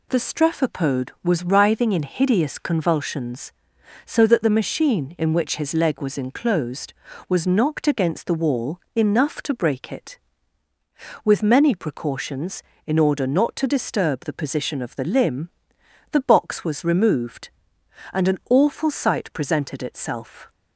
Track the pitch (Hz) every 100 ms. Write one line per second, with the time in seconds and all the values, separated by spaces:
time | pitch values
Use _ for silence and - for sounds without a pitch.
0 | _ 254 - - 320 - 262 - 160 127
1 | 127 - 170 175 175 196 208 214 233 185
2 | 147 - 262 214 151 - - 165 160 156
3 | - 143 120 123 - _ _ _ - -
4 | - - 220 226 220 214 - - 311 208
5 | 135 170 160 160 - - 143 160 165 151
6 | 139 143 127 - 240 190 120 131 - _
7 | - - - 180 170 185 277 294 - 262
8 | 175 165 - 165 160 123 120 175 _ 226
9 | 214 208 294 - - 254 165 131 - -
10 | - - _ _ _ _ _ _ _ _
11 | - - 208 208 208 247 302 196 156 -
12 | 156 131 - 135 175 - _ _ - 156
13 | 151 139 131 151 226 - 254 277 - 214
14 | 165 131 - - 156 151 - 139 123 -
15 | 135 254 196 123 170 _ _ _ _ _
16 | _ 294 - 208 - - 170 147 165 170
17 | 220 139 120 - - _ _ _ _ -
18 | - 190 185 - _ 254 294 - 311 -
19 | 220 143 - - 139 156 139 139 127 -
20 | - 117 - - - _ _